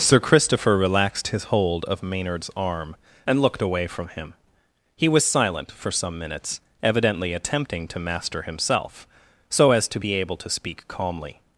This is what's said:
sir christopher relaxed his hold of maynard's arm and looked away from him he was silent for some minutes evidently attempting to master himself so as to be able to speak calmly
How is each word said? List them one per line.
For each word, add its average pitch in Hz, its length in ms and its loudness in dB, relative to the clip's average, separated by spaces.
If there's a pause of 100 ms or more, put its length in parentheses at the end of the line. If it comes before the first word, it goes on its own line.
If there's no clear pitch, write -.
sir 131 180 6
christopher 120 580 4
relaxed 95 500 2
his - 180 -4
hold 87 400 0
of 98 160 -4
maynard's 90 560 -6
arm 82 380 -6 (320)
and 131 120 4
looked 135 220 2
away 90 240 0
from 87 220 -8
him 80 260 -12 (640)
he 165 100 2
was 156 160 4
silent 95 480 0
for - 200 -8
some 85 260 -4
minutes 78 420 -8 (220)
evidently 107 520 2
attempting 87 560 -4
to - 100 -8
master 85 420 -6
himself - 680 -4 (400)
so 147 220 6
as 117 200 4
to 110 100 -6
be 101 180 -2
able 90 220 -2
to - 120 -12
speak - 380 -8
calmly 85 540 -8 (160)